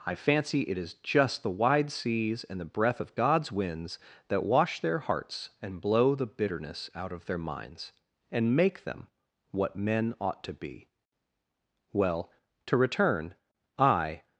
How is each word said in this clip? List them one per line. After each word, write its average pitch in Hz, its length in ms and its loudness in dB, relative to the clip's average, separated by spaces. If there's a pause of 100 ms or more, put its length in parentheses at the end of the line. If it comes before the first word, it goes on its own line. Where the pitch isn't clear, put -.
I 90 100 -2
fancy 147 460 2
it 95 160 -4
is 87 180 -6
just - 480 2
the 110 60 -2
wide 131 420 2
seas 113 540 -2
and 95 140 -8
the 85 60 -4
breath 107 340 0
of - 160 -8
God's 147 380 0
winds 85 480 -4 (300)
that 98 160 0
wash 135 340 2
their 165 200 -2
hearts - 520 -6 (120)
and 95 200 -8
blow 117 340 4
the 135 120 -2
bitterness 85 680 -4
out 90 180 -6
of 87 140 -12
their 92 120 -2
minds 73 540 -8 (380)
and 117 260 2
make 190 280 2
them - 240 -8 (440)
what 95 240 -2
men 110 440 0
ought 98 240 -4
to 87 100 -8
be. 73 340 -12 (1040)
Well, 92 360 0 (360)
to 143 100 2
return, 123 600 2 (420)
I 85 440 2 (180)